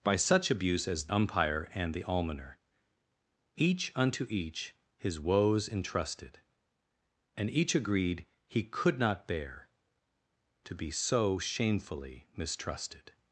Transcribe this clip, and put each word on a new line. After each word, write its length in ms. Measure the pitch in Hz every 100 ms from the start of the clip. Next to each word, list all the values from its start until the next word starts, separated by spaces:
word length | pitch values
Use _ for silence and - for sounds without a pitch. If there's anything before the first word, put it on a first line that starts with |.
By 120 | 101
such 340 | 98 - 185 180
abuse 380 | 107 92 87 -
as 180 | 85 76
Umpire 600 | 104 104 95 78 78 78 98
and 180 | 85
the 100 | 85 92
Almoner 520 | 90 82 71 67 - _ _ _ _ _ _ _ _ _ -
Each 360 | 165 180 -
unto 320 | 131 127 - 131
each 440 | 107 80 - - _ _ _
his 220 | 101 78
woes 480 | 76 98 104 107 -
entrusted; 720 | 104 87 92 80 - 65 - _ _ _ _ _ _ _ _ _ -
And 160 | 107
each 240 | 143 170 156
agreed 500 | 104 98 90 90 - _ _
he 160 | 117
could 340 | 110 - - 131
not 300 | 113 95 -
bear 400 | 82 69 65 - _ _ _ _ _ _ _ _ _
To 100 | -
be 160 | 87 78
so 480 | - - 123 104 95
shamefully 880 | - - 113 104 - 76 67 65 _ -
mistrusted. 760 | 78 - - 76 - - - _ _